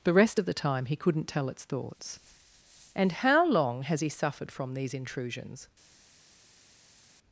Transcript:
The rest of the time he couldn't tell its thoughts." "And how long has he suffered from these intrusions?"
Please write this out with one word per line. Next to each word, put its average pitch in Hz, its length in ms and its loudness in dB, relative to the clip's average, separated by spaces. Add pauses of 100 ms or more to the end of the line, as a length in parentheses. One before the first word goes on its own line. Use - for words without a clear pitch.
The 175 100 2
rest 214 280 6
of 202 80 0
the 170 80 -2
time 131 320 0
he 139 100 -4
couldn't 156 320 0
tell 135 220 -2
its - 160 -12
thoughts." - 540 -8 (760)
"And 190 200 2
how 302 340 4
long 135 360 2
has 151 180 -2
he 151 80 -2
suffered - 420 -4
from 131 220 -8
these 135 200 -6
intrusions?" 127 760 -10 (1600)